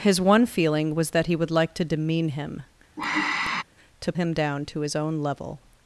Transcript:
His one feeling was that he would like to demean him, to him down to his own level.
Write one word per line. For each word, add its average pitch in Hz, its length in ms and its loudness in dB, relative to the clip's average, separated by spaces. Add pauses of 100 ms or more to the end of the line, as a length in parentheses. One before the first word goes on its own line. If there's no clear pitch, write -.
His 196 180 4
one 208 280 6
feeling 156 480 0
was 160 160 0
that 165 160 2
he 170 80 2
would 160 160 -2
like 160 240 2
to 175 100 0
demean 160 440 0
him, 143 340 -8 (1400)
to 175 120 -2
him 170 200 0
down 147 340 -2
to 156 140 -6
his 147 140 -4
own 156 240 -2
level. 143 420 -6 (240)